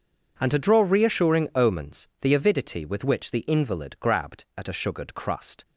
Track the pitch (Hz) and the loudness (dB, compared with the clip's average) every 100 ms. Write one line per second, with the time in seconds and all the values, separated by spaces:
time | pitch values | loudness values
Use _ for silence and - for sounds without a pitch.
0 | _ _ _ _ 127 143 156 226 190 196 | _ _ _ _ -2 0 4 4 4 4
1 | 220 - 165 160 156 131 120 87 71 - | 2 2 2 2 0 2 2 2 -6 -12
2 | - _ 135 143 185 156 - 87 76 101 | -14 _ 2 4 2 0 -2 -6 -6 -4
3 | 131 117 - 127 - 156 135 87 71 - | 0 0 -2 -4 0 0 2 -2 -6 -4
4 | 117 101 73 - - - 98 92 104 78 | 0 0 -2 -16 -18 -12 -8 -4 -4 -6
5 | 73 - - 87 - - _ | -10 -8 -4 -4 -6 -12 _